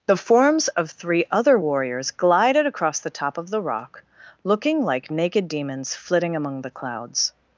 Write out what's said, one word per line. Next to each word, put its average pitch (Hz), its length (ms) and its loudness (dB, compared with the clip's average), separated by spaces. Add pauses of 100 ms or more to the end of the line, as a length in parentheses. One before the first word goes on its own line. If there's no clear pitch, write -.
The 190 100 4
forms 285 520 4
of 165 220 -4
three 170 400 -2
other 233 280 4
warriors 135 540 -2
glided 196 560 4
across 160 340 -2
the 156 100 -8
top 143 260 -6
of 170 140 -10
the 214 100 -2
rock, 123 420 -8 (400)
looking 262 420 0
like 131 260 -2
naked 175 380 0
demons 139 460 -6
flitting 170 420 -2
among 139 240 -4
the 127 100 -10
clouds. 120 640 -6 (240)